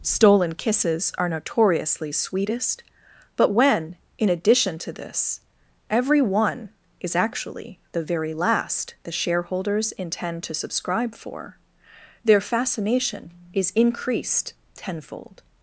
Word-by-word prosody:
Stolen 200 -6 +5
kisses 180 -4 +1
are 180 0 +1
notoriously 160 -3 +1
sweetest, 215 - -1 0.5
but - - +4
when, 200 - +3 0.2
in 215 - +2
addition 195 0 +3
to - - -7
this, - - -3 0.5
every 270 +6 +4
one 215 0 0 0.3
is 175 -2 -4
actually 220 0 -3
the 170 - -3
very 160 -1 -3
last 175 +8 -1
the 170 - -9
shareholders 185 +5 -1
intend 170 -2 -6
to 160 - -6
subscribe 210 +8 -2
for, - - -12 0.7
their 215 -3 +7
fascination 235 -2 -1 0.2
is 190 -1 0
increased 235 +2 +1 0.2
tenfold. 165 - -11
195 Hz, 110 wpm, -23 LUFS, 170-230 Hz, 0.7 s, their